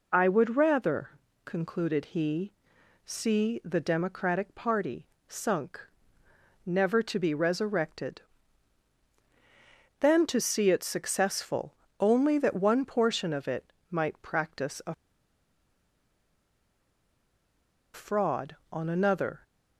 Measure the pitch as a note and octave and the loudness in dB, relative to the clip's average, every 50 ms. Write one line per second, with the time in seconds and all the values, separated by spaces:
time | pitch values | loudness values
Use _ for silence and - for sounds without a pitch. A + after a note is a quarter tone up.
0 | _ _ - F3+ F#3 F#3+ F#3 A3 A#3 A3 A#3 C4+ D4+ D#4+ D4+ C4 - F3 C#3+ A2+ | _ _ 2 4 4 6 6 4 4 4 4 2 4 4 4 2 0 0 -2 -2
1 | - - - _ _ _ _ _ _ - - E3+ E3 - - F#3 E3+ D#3+ D#3 D3 | -6 -10 -20 _ _ _ _ _ _ -8 -6 -6 -6 -4 -4 -4 -2 0 -2 -2
2 | C#3+ - - F3 D#3 D3+ D3+ E3 F#3+ G#3 _ _ _ _ _ _ _ _ _ _ | -4 -4 -4 -2 -2 0 -2 -4 -6 -8 _ _ _ _ _ _ _ _ _ _
3 | _ - - - - A#3 G#3+ G#3+ G#3+ A3 A#3 - - F3 E3 E3+ C#3 - E3 D#3+ | _ -14 -12 -4 -2 0 2 2 2 0 -2 -6 -8 -2 -2 -2 0 0 0 0
4 | F3 F#3 F#3 - - F3+ F3 F3+ G#3 - _ - - A#3+ A3+ G#3 F3+ D3 A#2 D#3+ | -2 -4 -4 -4 -2 0 0 -2 -4 -8 _ -6 -2 -2 -2 0 -2 -4 -8 -8
5 | - _ _ _ _ _ - - - B3 G3 D#3 C3 - - - - _ _ _ | -12 _ _ _ _ _ -14 -6 -2 -2 -2 -2 -2 -8 -14 -18 -20 _ _ _
6 | _ _ _ _ _ _ _ _ _ _ _ _ _ F#3 F3 F#3+ G3 F#3 G#3 A3+ | _ _ _ _ _ _ _ _ _ _ _ _ _ -2 0 2 2 4 2 0
7 | A3 - - G3 E3+ E3 D3+ C#3+ E3 E3 F3+ - G#3+ G#3 G3+ F3 D#3 - _ - | 0 0 -2 0 0 0 0 2 0 0 0 -2 -4 -2 0 -2 -2 -2 _ -10
8 | D3 B2+ - - _ _ _ _ _ _ _ _ _ _ _ _ _ _ _ _ | -10 -10 -10 -12 _ _ _ _ _ _ _ _ _ _ _ _ _ _ _ _
9 | _ _ _ _ _ _ _ _ _ _ _ _ - - - _ _ _ _ _ | _ _ _ _ _ _ _ _ _ _ _ _ -20 -20 -20 _ _ _ _ _
10 | - C#4+ D#4+ E4 E4 - - A#3 - - - - G#3 F#3+ F3 - - - - F3 | 4 4 6 6 4 4 2 0 0 0 0 2 4 4 4 2 0 -6 -6 -6
11 | - - - - F#3+ G3 - - - - - - - - _ _ _ _ _ _ | -4 -4 0 0 0 0 0 -6 -6 -4 -4 -4 -4 -6 _ _ _ _ _ _
12 | G3 G#3 A#3 B3+ C#4 D4+ D4+ D4 C#4+ G#3 - F#3+ F#3 G#3 A3+ C4 C#4 - - B3 | 2 4 4 4 4 2 2 2 2 0 0 2 2 2 2 2 0 0 0 0
13 | A3+ A#3 A3 - - E3+ D3+ C#3+ - - B2+ - _ _ _ _ _ _ F3 E3 | 2 2 0 -2 -4 -2 -4 -4 -4 -4 -4 -4 _ _ _ _ _ _ -2 -2
14 | D#3 D3+ - _ - - - D#3+ D#3 - _ - C3+ D3 - - - - E3 _ | -2 -2 -4 _ -12 -4 -2 -2 -2 -2 _ -6 -6 -6 -6 -10 -10 -10 -12 _
15 | _ _ _ _ _ _ _ _ _ _ _ _ _ _ _ _ _ _ _ _ | _ _ _ _ _ _ _ _ _ _ _ _ _ _ _ _ _ _ _ _
16 | _ _ _ _ _ _ _ _ _ _ _ _ _ _ _ _ _ _ _ _ | _ _ _ _ _ _ _ _ _ _ _ _ _ _ _ _ _ _ _ _
17 | _ _ _ _ _ _ _ _ _ _ _ _ _ _ _ _ _ _ - - | _ _ _ _ _ _ _ _ _ _ _ _ _ _ _ _ _ _ -20 -20
18 | - - G#3 G#3 G3+ E3 C3 B2+ C3 D3+ D#3 _ _ _ - D#3+ D#3+ E3 E3+ F3+ | -8 -2 0 0 2 0 0 -2 -4 -10 -14 _ _ _ -8 -6 -4 -2 0 2
19 | G3 G3+ G3 E3 C#3+ A2+ - - _ _ _ _ _ _ _ | 2 2 2 2 -2 -4 -4 -10 _ _ _ _ _ _ _